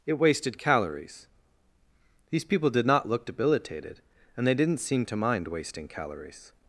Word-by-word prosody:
It 155 - 0
wasted 150 -6 +2
calories. 80 - 0 1.0
These 160 -1 -1
people 165 -4 +2
did 120 -2 +1
not 140 -2 +4
look 120 +1 -2
debilitated - - -2 0.3
and 125 +2 -1
they 130 - +6
didn't 155 +3 +2
seem 130 0 -1
to 105 - -7
mind 110 -6 -1
wasting 80 -2 -9
calories. - - -13
125 Hz, 155 wpm, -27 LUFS, 110-150 Hz, 1.0 s, they